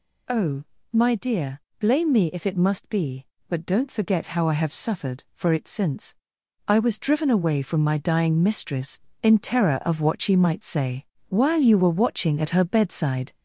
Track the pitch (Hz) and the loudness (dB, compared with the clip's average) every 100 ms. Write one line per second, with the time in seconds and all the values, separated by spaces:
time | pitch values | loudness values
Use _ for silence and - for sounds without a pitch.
0 | _ _ - 240 170 139 - _ _ 226 | _ _ -4 -2 0 -4 -10 _ _ 0
1 | 240 226 254 208 135 139 _ _ 208 277 | 2 0 -2 -2 -4 -8 _ _ 0 2
2 | 330 247 165 175 202 180 185 202 - 208 | 2 2 2 -2 -4 0 0 0 -4 -4
3 | 147 131 - _ _ 165 165 196 269 - | -2 -6 -14 _ _ -6 -2 -2 -2 -6
4 | 190 180 - 165 165 151 156 - - 196 | -2 -2 -2 -2 0 0 -2 -2 -4 -4
5 | 135 127 _ _ 175 160 - - 180 135 | -6 -8 _ _ -2 0 -2 -2 -2 -4
6 | - - _ _ _ _ - 214 233 - | -10 -16 _ _ _ _ 0 0 0 -2
7 | - 294 302 220 165 147 139 156 151 151 | -2 0 2 0 0 -2 0 0 2 0
8 | 165 165 165 160 185 214 - 135 135 - | 0 0 2 2 2 0 -4 -6 -6 -8
9 | - _ 226 220 - 247 185 135 - 160 | -14 _ 2 4 2 0 2 0 -2 0
10 | 151 - - 185 175 156 - 156 131 131 | 0 0 0 2 2 0 -2 -2 -2 -6
11 | - _ _ 190 277 330 254 208 180 165 | -12 _ _ 0 2 2 4 4 4 2
12 | 233 - 165 147 156 175 180 226 214 - | -2 0 -2 0 0 0 2 0 0 0
13 | 147 131 131 _ | -2 -2 -6 _